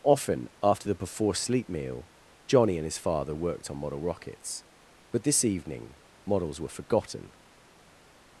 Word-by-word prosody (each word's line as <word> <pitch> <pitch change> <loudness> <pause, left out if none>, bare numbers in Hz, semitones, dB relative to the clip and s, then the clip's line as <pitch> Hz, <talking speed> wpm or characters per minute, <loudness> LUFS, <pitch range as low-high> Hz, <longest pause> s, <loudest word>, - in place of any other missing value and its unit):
Often - - +4
after 100 0 +4
the 100 - +1
before 100 +3 -1
sleep 120 +5 +1
meal 65 -4 -7 0.4
Johnny 100 -7 +6
and 80 - -4
his 80 - -3
father 75 - -1
worked 85 0 -4
on 75 - -8
model 70 0 -6
rockets, 85 0 -6 0.5
but 120 - -1
this 145 -3 +7
evening 95 -8 -3 0.3
models 90 -8 -1
were - - -6
forgotten. - - -2
85 Hz, 145 wpm, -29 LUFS, 75-100 Hz, 0.5 s, this